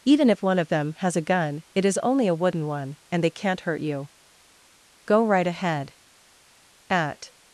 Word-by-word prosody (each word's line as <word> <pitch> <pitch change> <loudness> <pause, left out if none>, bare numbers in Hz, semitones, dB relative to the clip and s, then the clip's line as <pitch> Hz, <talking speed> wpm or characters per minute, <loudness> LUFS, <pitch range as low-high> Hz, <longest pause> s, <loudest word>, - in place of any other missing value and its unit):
Even 290 -3 +6
if 200 - 0
one 190 -1 +2
of 170 -3 0
them 155 -3 -1
has 185 -2 -1
a 175 - +1
gun, 155 -3 -1
it 190 - +2
is 195 -1 +3
only 250 -2 +2
a 170 - +2
wooden 170 -3 -1
one, 145 -1 -7
and 175 -1 0
they 165 - +4
can't 185 +2 -3
hurt 155 -4 -4
you. 145 -2 -5 1.0
Go 220 +1 +5
right 185 -4 +3
ahead. 170 -5 -3 1.0
At - - -1
175 Hz, 185 wpm, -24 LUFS, 155-195 Hz, 1.0 s, Even